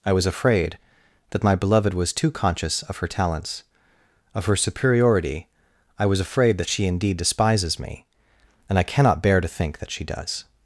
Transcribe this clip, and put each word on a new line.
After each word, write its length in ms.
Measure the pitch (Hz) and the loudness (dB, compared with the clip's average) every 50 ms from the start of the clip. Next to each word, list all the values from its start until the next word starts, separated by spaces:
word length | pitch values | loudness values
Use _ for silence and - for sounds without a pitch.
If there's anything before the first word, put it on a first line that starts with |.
| _ | _
I 80 | 101 95 | 2 2
was 120 | 95 90 | 2 2
afraid, 520 | 92 - - - 131 117 92 82 82 - - _ _ _ _ _ _ _ _ _ _ | 0 -2 0 0 2 2 2 0 -2 -6 -12 _ _ _ _ _ _ _ _ _ _
that 120 | - - - | -4 0 2
my 120 | 101 98 | 2 2
beloved 380 | 95 - 98 107 110 101 101 90 | 2 2 2 2 4 4 2 0
was 200 | 90 87 - - | 0 -2 -2 -2
too 180 | - - 160 | -2 -2 -2
conscious 520 | 143 - - 92 87 - - 80 - - - | -2 0 -2 -2 0 -2 -4 -6 -6 -6 -6
of 140 | - 98 | -8 -8
her 100 | - 90 | -8 -6
talents; 560 | 85 - - 95 85 80 78 - - - - - _ _ _ _ _ _ _ _ _ _ _ _ _ _ | -6 -2 -2 0 0 -2 -4 -8 -10 -14 -14 -16 _ _ _ _ _ _ _ _ _ _ _ _ _ _
of 120 | 110 - | -4 0
her 100 | 107 101 | 0 0
superiority! 920 | - - - - - - 131 123 120 120 120 110 92 78 69 69 80 - _ _ _ _ _ _ _ _ _ _ - | 0 0 -4 -4 -2 0 2 4 4 4 4 4 2 0 -2 -6 -8 -10 _ _ _ _ _ _ _ _ _ _ -2
I 60 | 104 | 0
was 140 | 101 98 95 | 2 2 0
afraid 380 | 92 - - 135 127 117 104 | -2 -2 0 2 2 2 2
that 120 | 90 87 - | 0 -2 -4
she 160 | - - 104 | -2 -2 0
indeed 320 | 92 90 90 104 101 95 | 0 0 0 0 0 -2
despises 640 | 87 - - - - 110 110 110 104 92 80 - - | 0 -2 -4 0 2 2 2 2 0 0 -4 -6 -8
me. 260 | - - - - _ _ _ _ _ _ _ _ _ _ _ _ _ - | -8 -14 -14 -18 _ _ _ _ _ _ _ _ _ _ _ _ _ 0
And 100 | 101 92 | 0 0
I 40 | 87 | 0
cannot 380 | - - - 139 123 90 80 | 0 2 4 4 4 4 2
bear 200 | - 101 95 92 | 2 4 4 4
to 60 | 82 | 2
think 320 | 82 - - 87 76 73 - | -2 -4 -4 -4 -4 -4 -10
that 120 | - - | -12 -12
she 120 | - - - | -10 -10 -8
does. 420 | - - - - - - - - _ _ _ _ | -8 -8 -8 -8 -8 -10 -10 -12 _ _ _ _